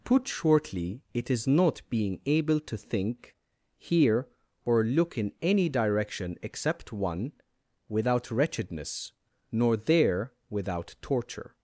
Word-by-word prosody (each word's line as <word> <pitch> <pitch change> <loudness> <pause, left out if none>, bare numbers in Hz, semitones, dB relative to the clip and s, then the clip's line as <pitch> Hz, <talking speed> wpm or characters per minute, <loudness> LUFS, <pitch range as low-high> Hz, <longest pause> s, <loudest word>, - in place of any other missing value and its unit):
"Put 260 +1 +3
shortly, 130 - +1
it 120 +1 -3
is 120 -3 0
not 160 +4 +4
being 105 -6 -1
able 155 +1 +3
to 115 -7 -7
think, 110 +3 -4 0.4
hear, 130 -7 +3 0.4
or 115 -2 +4
look 155 +7 +1
in 105 -3 -1
any 185 0 +3
direction 105 - -1
except - - -4
one 100 - -3 0.6
without 120 +3 +1
wretchedness, 95 - -2 0.4
nor 115 0 +3
there 115 - +3 0.2
without 95 -4 -4
torture." - - -4
120 Hz, 120 wpm, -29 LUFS, 105-150 Hz, 0.6 s, not